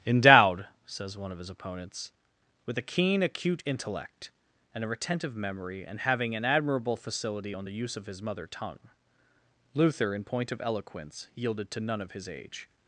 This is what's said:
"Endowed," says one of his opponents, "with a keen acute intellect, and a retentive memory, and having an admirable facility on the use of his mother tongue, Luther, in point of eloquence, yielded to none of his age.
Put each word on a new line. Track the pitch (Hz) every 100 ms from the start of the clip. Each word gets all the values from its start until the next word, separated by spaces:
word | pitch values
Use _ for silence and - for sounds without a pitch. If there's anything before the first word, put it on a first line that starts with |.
"Endowed," | - 120 135 135 101 90 98 _
says | - - 98 101
one | 98
of | 90
his | 90
opponents, | 92 95 90 90 - - _ _ _ _ _
"with | - 120
a |
keen | - - 185 196
acute | 180 - 175 175
intellect, | - 131 - 92 - _ - _ _ _ _
and | 113
a | 110
retentive | 113 - 175 156
memory, | 110 101 95 90 95
and | 92 104
having | 131 123 120
an | 110
admirable | 120 151 147 135 117
facility | 113 - - 113 104 101
on | 95
the | 98
use | 104 120 110
of |
his | 101 95
mother | 110 98 80
tongue, | - 101 - 117 _ _ _ _ _ _ _ _
Luther, | 135 165 - 107
in | 101
point | 104 123 120
of | 117
eloquence, | 117 110 - 87 76 - -
yielded | - 120 107 101
to | 117
none | 110 110
of | 92
his | 101 92
age. | 73 - - - _